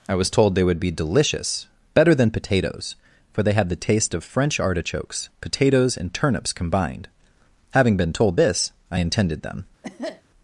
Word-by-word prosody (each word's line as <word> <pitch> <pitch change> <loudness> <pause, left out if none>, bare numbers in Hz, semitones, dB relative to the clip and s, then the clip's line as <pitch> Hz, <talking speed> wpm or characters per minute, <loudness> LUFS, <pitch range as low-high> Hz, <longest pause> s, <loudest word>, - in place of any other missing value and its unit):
I 95 - 0
was 95 0 0
told 105 -4 +4
they 95 - +3
would 90 -2 +1
be 90 +2 -2
delicious, 80 -1 0 0.3
better 165 +1 +7
than 125 -6 +3
potatoes, 95 -6 -3 0.4
for - - -2
they 105 - +2
had 105 -4 +1
the 90 - -3
taste 110 +6 0
of 85 -2 -5
French 140 +3 -1
artichokes, 90 -4 -4
potatoes, 130 - +2
and 90 - -9
turnips - - -1
combined. 85 -2 -3 0.6
Having 120 -6 +4
been 85 -3 -1
told - - +1
this, - - +2 0.2
I 90 +1 -2
intended 85 -2 -1
them - - -11
95 Hz, 165 wpm, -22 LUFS, 85-115 Hz, 0.6 s, better